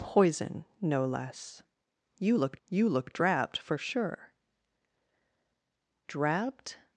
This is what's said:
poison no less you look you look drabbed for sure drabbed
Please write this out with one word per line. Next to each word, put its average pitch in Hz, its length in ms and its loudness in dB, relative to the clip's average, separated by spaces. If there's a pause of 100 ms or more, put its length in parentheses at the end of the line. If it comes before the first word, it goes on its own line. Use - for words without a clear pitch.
poison 160 640 2 (160)
no 143 240 2
less 127 560 -8 (560)
you 214 180 2
look 135 340 0
you 208 180 2
look 127 260 0
drabbed 170 460 0
for - 220 -4
sure - 540 -6 (1700)
drabbed 165 680 -2 (200)